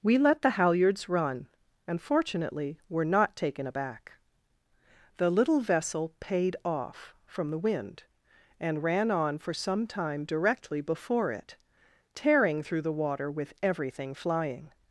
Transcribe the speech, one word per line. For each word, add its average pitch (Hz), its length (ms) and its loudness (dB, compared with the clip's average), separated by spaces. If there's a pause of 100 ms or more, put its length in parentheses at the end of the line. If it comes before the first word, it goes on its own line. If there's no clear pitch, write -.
We 226 140 6
let 285 240 6
the 269 100 4
halyards 185 560 4
run, 156 400 -2 (400)
and 170 140 -4
fortunately 165 800 -2 (100)
were 165 160 0
not 190 300 2
taken 143 320 -4
aback. 131 460 -8 (1040)
The 175 140 2
little 269 280 4
vessel 160 640 -2
"paid 180 340 -2 (100)
off" - 500 -6 (120)
from 151 240 -6
the 160 80 -4
wind, 165 460 -4 (560)
and 156 220 -2
ran 190 280 0
on 156 280 0
for 175 140 -6
some 202 340 -2
time 151 380 -4
directly 156 560 -2
before 165 520 -2
it, - 240 -12 (580)
tearing 190 480 2
through 160 220 -2
the 160 100 -2
water 143 380 -2
with 147 320 -6
everything 143 500 -2
flying. 156 580 -4 (200)